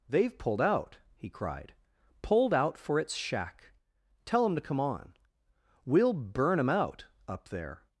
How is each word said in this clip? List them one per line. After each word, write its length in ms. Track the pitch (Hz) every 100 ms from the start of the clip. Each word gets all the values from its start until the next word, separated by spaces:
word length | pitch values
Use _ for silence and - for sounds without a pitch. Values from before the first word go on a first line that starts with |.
| -
"They've 280 | 143 240 -
pulled 240 | 120 107
out!" 380 | 175 180 - - -
he 140 | _ 92
cried, 440 | - 92 71 - - _ _ _ _
"Pulled 320 | - 220 254
out 240 | 147 151 -
for 220 | - 151
its 140 | -
shack! 580 | - - 113 90 - - _ _ _ _ _
Tell 200 | - 240
'em 100 | 226
to 60 | 160
come 180 | - 135
on! 360 | 139 107 90 _ _ _ _ _ _ _
We'll 280 | - 156 247
burn 460 | 185 104 101 147 180
'em 100 | 131
out 380 | 190 110 - - _ -
up 220 | 92 -
there! 340 | 95 76 69 _ _